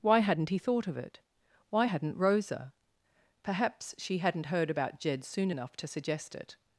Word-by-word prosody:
Why 220 0 +8
hadn't 165 -7 +3
he 195 - +2
thought 235 +3 +1
of 175 - -4
it? - - -9 0.5
Why 220 +3 +5
hadn't 155 -10 0
Rosa? 195 -8 +2 0.7
Perhaps - - -1
she 185 -1 -2
hadn't 170 -4 +1
heard 165 -1 +1
about 150 -1 -2
Jed 135 -5 -1
soon 195 +3 -1
enough 130 -6 -5
to 160 - -6
suggest 155 +1 -4
it. - - -12
170 Hz, 175 wpm, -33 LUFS, 155-195 Hz, 0.7 s, Why